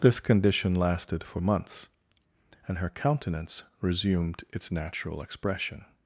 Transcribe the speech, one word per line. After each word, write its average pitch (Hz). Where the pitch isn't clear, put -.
This 123
condition 101
lasted 87
for -
months; -
and 90
her 87
countenance 90
resumed 90
its -
natural 80
expression. -